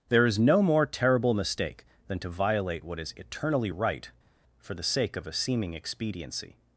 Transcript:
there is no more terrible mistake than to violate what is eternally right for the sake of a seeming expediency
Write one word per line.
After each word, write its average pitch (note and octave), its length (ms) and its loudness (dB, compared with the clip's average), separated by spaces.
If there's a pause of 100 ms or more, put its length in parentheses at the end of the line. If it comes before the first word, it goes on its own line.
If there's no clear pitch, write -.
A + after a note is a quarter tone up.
there A#2+ 160 8
is G#2+ 140 2
no D3 220 6
more D#3 240 4
terrible B2 500 2
mistake - 500 -4 (220)
than F#2+ 100 -2
to F2+ 120 -6
violate F#2 540 -2
what E2 160 -8
is D#2+ 180 -10
eternally C#3 520 -2
right F2 420 -4 (480)
for - 160 -12
the F2 100 -8
sake A#2 340 -2
of E2 100 -8
a D#2+ 60 -12
seeming A2 400 -2
expediency E2 800 -10 (220)